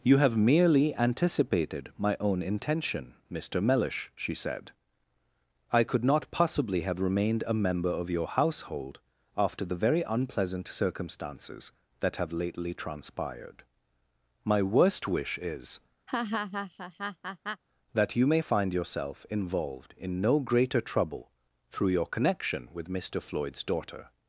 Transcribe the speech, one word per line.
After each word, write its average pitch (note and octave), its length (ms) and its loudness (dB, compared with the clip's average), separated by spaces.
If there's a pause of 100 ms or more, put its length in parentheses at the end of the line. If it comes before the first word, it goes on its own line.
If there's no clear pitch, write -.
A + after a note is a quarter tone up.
"You C3+ 140 8
have C3 200 4
merely D3 580 6
anticipated A#2 1000 0
my G#2 240 0
own F#2+ 220 0
intention, G2+ 720 -4 (160)
Mister F2+ 320 -2
Mellish," A2 540 0
she - 180 -6
said. A#1+ 380 -6 (1000)
"I A#2+ 120 6
could A2+ 200 0
not C#3+ 280 2
possibly A#2 500 2
have F2+ 180 -2
remained G2+ 460 2
a A2+ 80 0
member F2+ 380 2
of E2+ 180 -2
your E2+ 180 0
household D#2 720 -2 (380)
after G2+ 260 0
the F2+ 140 -2
very B2+ 240 2
unpleasant G#2 680 -2
circumstances - 1040 -4 (280)
that F#2 160 0
have E2+ 180 -4
lately F2 400 -2
transpired. C#2+ 920 -8 (800)
My G#2+ 200 4
worst C3 440 4
wish E2 300 -2
is, D#2+ 420 -4 (2250)
that G#2+ 220 0
you B2 120 4
may D#3 140 2
find G2+ 340 0
yourself D#2+ 580 -4
involved E2+ 680 -4
in F#2 240 -4
no B2 200 2
greater B2 400 2
trouble D2+ 500 -4 (400)
through G2 180 0
your F2 180 2
connection A2 680 -2
with E2+ 160 -8
Mister F#2 320 -4
Floyd's C#2+ 420 -6
daughter. - 480 -6 (180)